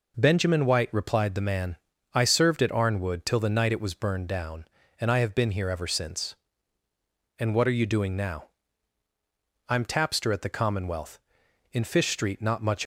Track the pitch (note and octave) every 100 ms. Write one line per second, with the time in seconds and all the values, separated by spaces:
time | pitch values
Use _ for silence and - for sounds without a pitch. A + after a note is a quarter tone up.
0 | _ - C3+ E3+ E3+ D#3+ C3 B2 A#2+ G#2+
1 | - A2 G#2 G2 G2+ F#2+ F#2 F2 _ _
2 | _ B2+ B2 - E3 D#3 A#2+ A#2 A2+ G#2
3 | F2+ F2 - A#2+ G#2+ G#2+ A2+ A2+ G#2 -
4 | G#2 F#2 F#2 F#2+ D#2+ D#2+ D#2+ _ _ _
5 | A2+ B2 A#2 A2+ A#2 F#2+ F#2 F2+ F2 -
6 | D#2+ F2+ - - _ _ _ _ _ _
7 | _ _ _ - A2+ A2 B2 A#2+ G#2+ G#2+
8 | G2 F#2+ G2 D2+ - _ _ _ _ _
9 | _ _ _ _ _ _ - B2 A#2 D#3
10 | D#3 - A#2+ G2+ G2 - A2 G2+ F2+ E2
11 | D2 - _ _ _ _ _ B2 A2+ E3+
12 | - - G#2 G2 G#2+ A2+ G#2+ G#2